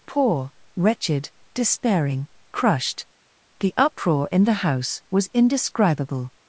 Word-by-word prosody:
Poor, 175 - 0 0.2
wretched, 175 -7 0 0.2
despairing, 170 - 0 0.2
crushed! - - 0 0.5
The 190 -2 0
uproar 175 - +2
in 190 +2 +5
the 220 -2 +1
house 130 -5 -1
was 190 0 +1
indescribable. 170 - +1
185 Hz, 100 wpm, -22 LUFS, 140-230 Hz, 0.5 s, in